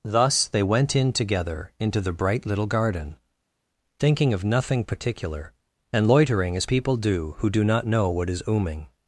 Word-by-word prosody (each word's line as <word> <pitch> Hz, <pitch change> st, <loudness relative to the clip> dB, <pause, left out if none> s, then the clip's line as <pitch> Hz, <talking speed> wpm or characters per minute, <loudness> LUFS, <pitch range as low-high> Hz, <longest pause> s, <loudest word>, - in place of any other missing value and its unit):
Thus 120 Hz, +5 st, +3 dB
they 105 Hz, -, 0 dB
went 115 Hz, +8 st, +2 dB
in 130 Hz, -2 st, +2 dB
together 95 Hz, -6 st, -3 dB
into 110 Hz, -1 st, -1 dB
the 95 Hz, -1 st, -3 dB
bright 95 Hz, +7 st, -2 dB
little 105 Hz, 0 st, -2 dB
garden, 105 Hz, -8 st, -2 dB, 0.8 s
thinking 145 Hz, -3 st, +3 dB
of 100 Hz, 0 st, -4 dB
nothing 125 Hz, +1 st, 0 dB
particular, 80 Hz, -10 st, -7 dB, 0.4 s
and 105 Hz, +1 st, +2 dB
loitering 115 Hz, -9 st, +4 dB
as 95 Hz, -, -1 dB
people 130 Hz, 0 st, 0 dB
do 90 Hz, -9 st, -2 dB
who 110 Hz, -, 0 dB
do 105 Hz, +1 st, +1 dB
not 115 Hz, +3 st, +1 dB
know 110 Hz, -4 st, +1 dB
what 90 Hz, 0 st, -2 dB
is 90 Hz, -1 st, -4 dB
ooming. 90 Hz, -8 st, -2 dB
105 Hz, 170 wpm, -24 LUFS, 90-120 Hz, 0.8 s, loitering